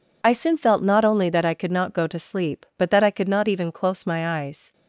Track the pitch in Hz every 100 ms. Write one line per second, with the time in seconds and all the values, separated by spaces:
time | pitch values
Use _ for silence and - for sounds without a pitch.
0 | _ _ 226 240 330 320 233 202 196 208
1 | 214 214 175 170 165 165 175 180 185 -
2 | 165 170 - 196 165 135 _ _ 180 202
3 | 208 - 190 196 214 185 170 - 185 185
4 | - 165 165 160 143 160 - _